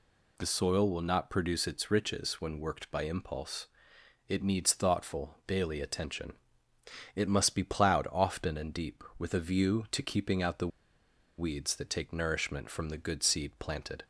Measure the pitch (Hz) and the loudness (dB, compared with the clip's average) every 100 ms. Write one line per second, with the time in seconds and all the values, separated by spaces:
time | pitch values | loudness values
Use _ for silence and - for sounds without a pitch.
0 | _ _ _ _ 92 - 92 95 104 85 | _ _ _ _ -4 2 4 6 4 2
1 | 85 90 - 98 85 85 - 76 - 107 | 2 0 2 -2 0 0 -2 -4 0 2
2 | - - - - 82 78 78 - - 76 | 0 -6 -6 -4 -6 -4 -6 -6 -6 -4
3 | 76 90 - 64 - - - _ - - | -2 -4 -4 -6 -6 -10 -12 _ -20 -20
4 | - _ _ 98 98 95 82 - 95 85 | -20 _ _ 0 2 2 2 4 4 2
5 | - 82 78 - - 95 85 76 69 - | 0 -6 -6 -10 -4 -2 0 -2 -4 -6
6 | 82 - - - _ _ _ _ - - | -6 -6 -10 -14 _ _ _ _ -20 -18
7 | - - 101 101 - - 92 - 98 80 | -10 -2 4 4 4 2 -2 4 6 6
8 | - - 92 - 90 76 78 85 80 - | 2 2 2 2 -4 -2 -4 -4 -6 -8
9 | - - 85 92 82 92 95 110 107 - | -20 -8 -2 -2 2 4 4 2 0 -4
10 | - 104 98 95 87 - 87 - _ _ | 0 -2 0 0 0 0 -4 -6 _ _
11 | _ _ _ - 85 71 73 - - - | _ _ _ -4 -4 -2 -4 -4 -4 -4
12 | 76 82 82 78 - 73 - - 80 78 | -4 -2 0 0 -2 -4 -6 -6 -6 -4
13 | 87 76 - 80 73 _ - 76 - - | -4 0 2 0 -4 _ -8 -6 -6 -10